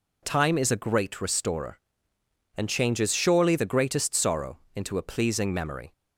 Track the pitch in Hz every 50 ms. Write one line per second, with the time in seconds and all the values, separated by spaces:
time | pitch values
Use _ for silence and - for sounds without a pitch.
0 | _ _ _ _ _ - - 143 147 156 165 156 135 127 120 104 - 113 107 110
1 | 98 95 - - 98 - - - - 98 85 80 67 60 53 _ _ _ _ _
2 | _ _ _ _ _ _ _ _ _ _ _ - 107 107 - - 127 120 120 110
3 | 110 104 - - - 180 175 175 175 170 170 156 113 95 - 131 131 135 - 147
4 | - - - - - 101 82 76 69 65 - - _ _ _ 101 95 - 101 90
5 | - - - - 117 117 107 107 104 98 90 87 82 78 69 64 60 - _ _
6 | _ _ _